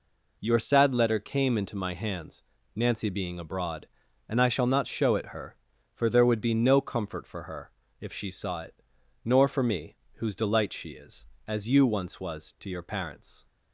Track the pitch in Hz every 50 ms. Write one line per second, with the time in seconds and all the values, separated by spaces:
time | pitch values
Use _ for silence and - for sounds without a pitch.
0 | _ _ _ _ _ _ _ _ - 113 117 117 - - 143 139 143 139 127 120
1 | 117 110 110 104 - - - 139 135 131 120 107 98 - - 98 92 92 90 85
2 | 104 107 98 90 78 - - - _ _ _ _ _ _ _ 110 117 123 113 -
3 | - 104 90 98 92 87 87 87 85 78 92 92 90 85 80 78 - _ _ _
4 | _ _ _ _ _ - 110 123 127 123 - - 123 123 131 139 127 - - -
5 | 143 127 110 95 - - - 80 67 67 - _ _ _ _ _ _ _ _ _
6 | 117 113 101 123 120 123 120 110 104 117 113 113 117 127 135 139 - - - 120
7 | 107 - - 85 - - - 85 78 92 80 73 71 - _ _ _ _ _ _
8 | - 101 - - - 98 - - - 98 87 80 82 - _ _ _ _ _ _
9 | _ _ _ _ _ 113 123 131 139 135 - 135 127 120 104 82 76 - _ _
10 | _ _ - - 117 110 98 - 110 101 107 110 107 98 - - - 80 71 -
11 | 73 - - - - - - _ _ - 107 107 98 110 131 139 139 120 107 101
12 | 92 92 - - 92 87 80 78 - - - _ - 98 92 87 85 - 107 98
13 | 90 80 - - - - - - _ _ _ _ _ _